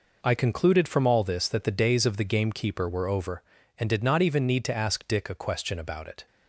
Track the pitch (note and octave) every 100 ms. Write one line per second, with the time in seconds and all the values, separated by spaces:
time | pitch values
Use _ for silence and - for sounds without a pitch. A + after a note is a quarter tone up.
0 | _ _ B2+ A#2+ B2 - F3 F#3 D#3+ D3
1 | B2+ A#2+ F#2+ F2+ - A2 - F#2+ A2+ B2
2 | A#2 G2+ G2 A2 A2 - G#2+ - F2+ F2+
3 | F#2 G2 F#2 F2 _ _ _ - A2 G#2+
4 | B2 D#3+ F3+ C#3+ B2+ B2+ A#2+ A2+ G#2+ -
5 | - G#2+ - F#2 - F2+ - F2 E2 D#2
6 | D#2+ - - _